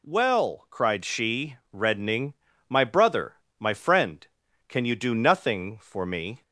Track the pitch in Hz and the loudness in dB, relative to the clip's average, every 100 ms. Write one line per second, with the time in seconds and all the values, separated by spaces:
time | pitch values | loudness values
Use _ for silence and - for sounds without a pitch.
0 | 147 185 254 240 123 73 _ - 117 104 | -2 0 2 2 0 -4 _ 0 0 0
1 | - - 113 120 151 131 _ 98 110 104 | -4 -4 -2 -2 -6 -12 _ -2 -2 0
2 | 104 113 139 - _ _ _ 131 127 165 | -2 -4 -4 -10 _ _ _ 0 2 4
3 | 226 123 64 _ _ _ 107 104 - 185 | 4 2 -6 _ _ _ -4 -2 2 2
4 | 107 76 - _ _ _ _ 131 120 113 | 2 -6 -20 _ _ _ _ -4 -2 -2
5 | 123 113 131 190 135 101 92 107 - 98 | -2 2 2 2 0 -4 -6 -12 -12 -6
6 | 90 87 87 120 _ | -4 -4 -6 -12 _